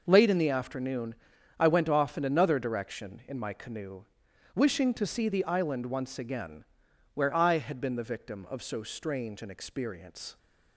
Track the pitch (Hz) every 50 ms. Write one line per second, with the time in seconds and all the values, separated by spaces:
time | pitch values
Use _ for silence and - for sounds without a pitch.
0 | _ - 180 202 233 208 190 175 160 147 135 131 123 - - 131 127 131 131 123
1 | 117 113 113 _ _ _ _ _ _ _ _ - 165 160 156 175 160 156 147 151
2 | 147 131 - 143 139 135 139 156 185 165 156 131 117 117 113 101 98 - - -
3 | 113 92 101 117 - - 139 127 110 104 98 - - 131 113 107 98 95 98 92
4 | 101 _ _ _ _ _ _ _ _ _ _ 180 269 294 - - 269 254 233 -
5 | 208 170 - - 220 220 185 190 - - 175 185 185 151 139 123 120 123 127 135
6 | 131 - - - 123 117 131 120 92 78 76 76 - _ _ _ _ _ _ _
7 | _ _ _ 143 143 143 147 165 170 175 170 156 117 110 143 127 135 131 123 120
8 | 113 113 120 104 - - 107 98 92 - 123 127 - - - 113 104 - - -
9 | - 160 143 131 120 110 104 - 117 101 92 - - - _ 139 123 113 95 85
10 | 90 85 _ - - - - _ _ _ _ _ _ _ _